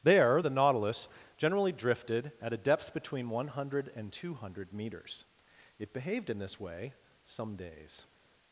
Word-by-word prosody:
There 165 -4 +9
the 155 -4 +2
Nautilus 135 -5 +4 0.3
generally 190 +4 +3
drifted 120 +2 0
at 115 0 -4
a - - -2
depth 140 +7 +3
between 140 -6 -4
one 120 +5 -2
hundred 140 -1 -3
and 105 -4 -10
two 175 - -7
hundred 100 -6 -11
meters. 105 +2 -6 0.5
It 105 0 -10
behaved 195 - -3
in 110 - -2
this 100 +3 -8
way 105 +7 -9 0.3
some 110 -3 -7
days. 80 -5 -12
120 Hz, 155 wpm, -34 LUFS, 105-145 Hz, 0.5 s, There